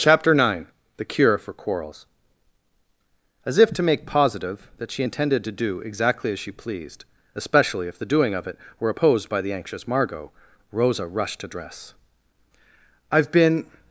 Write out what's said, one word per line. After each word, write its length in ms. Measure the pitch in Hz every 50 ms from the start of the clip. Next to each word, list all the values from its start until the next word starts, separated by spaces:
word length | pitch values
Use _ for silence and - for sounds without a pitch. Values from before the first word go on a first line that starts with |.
CHAPTER 320 | - 151 160 156 - 165 156
nine 320 | 143 127 113 98 85 80 _ _ _ _ _ _
THE 80 | - -
CURE 320 | - - - 143 117 104
FOR 160 | 101 - - 92
QUARRELS 540 | - - 110 98 87 78 76 76 - - _ _ _ _ _ _ _ _ _ _ _ _ _ _ _ _ _ _ _ _ _ _ _ _ _ _ _ _
As 140 | 131 127 175
if 120 | 226 214 -
to 100 | - 175
make 240 | 170 151 - -
positive 640 | - - 147 143 127 104 95 87 90 101 - - - - -
that 100 | 117 -
she 140 | - -
intended 420 | 131 120 - - 147 147 139 120
to 80 | 101 113
do 300 | 104 - 120 107 92 90
exactly 500 | - 113 101 98 113 120 120 - - 117
as 80 | 101 -
she 140 | - 101
pleased, 500 | 95 - - 120 107 87 78 71 - - - _ _ _ _ _ _
especially 540 | - - - - 147 135 - - 98 87 87
if 100 | - -
the 60 | -
doing 280 | 101 139 156 139 110
of 140 | 98 90 87
it 100 | 92 85 _ - - - _
were 120 | 113 113
opposed 420 | 104 - 165 156 127 107 95 -
by 100 | 107 98
the 140 | 92 98 98
anxious 320 | 92 85 - - 90 -
Margot, 440 | 120 123 135 131 95 - 78 76 - _ _ _ _ _ _ _ _
Rosa 360 | - 107 120 127 117 - 92
rushed 340 | 85 90 107 101 - - -
to 60 | -
dress. 480 | 90 - 90 80 78 - - - - - _ _ _ _ _ _ _ _ _ _ _ _ _ _ _ _ _ _ _ _ _ _ _
"I've 200 | 151 156 147 -
been 340 | - 170 165 160 160 160 - - - _ _ _